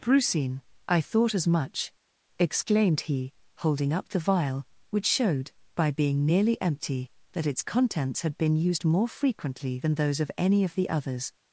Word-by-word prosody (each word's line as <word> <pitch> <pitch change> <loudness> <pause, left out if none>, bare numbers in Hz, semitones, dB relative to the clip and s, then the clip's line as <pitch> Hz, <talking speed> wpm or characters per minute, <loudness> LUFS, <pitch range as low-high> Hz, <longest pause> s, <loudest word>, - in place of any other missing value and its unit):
brucine! 160 - +2 0.3
I 175 -1 +4
thought 225 +7 +2
as 175 -4 +1
much," 170 -5 0 0.5
exclaimed 180 0 +3
he, 135 -3 -4 0.2
holding 145 -2 0
up 180 - -3
the 195 - -1
vial, 150 -7 0 0.2
which 210 -1 -1
showed, 160 - +2 0.2
by 160 -3 +2
being 145 0 +1
nearly 200 +9 +3
empty, 140 -6 -2 0.2
that 160 -4 -2
its 140 -3 -1
contents 165 - 0
had 160 -3 -3
been 155 -1 +2
used 170 +1 +1
more 175 +8 +3
frequently 140 - -3
than 155 +4 0
those 145 -1 0
of 150 - -1
any 195 +2 +4
of 175 -3 -2
the 185 -1 0
others. 135 -5 -3
160 Hz, 165 wpm, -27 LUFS, 140-190 Hz, 0.5 s, I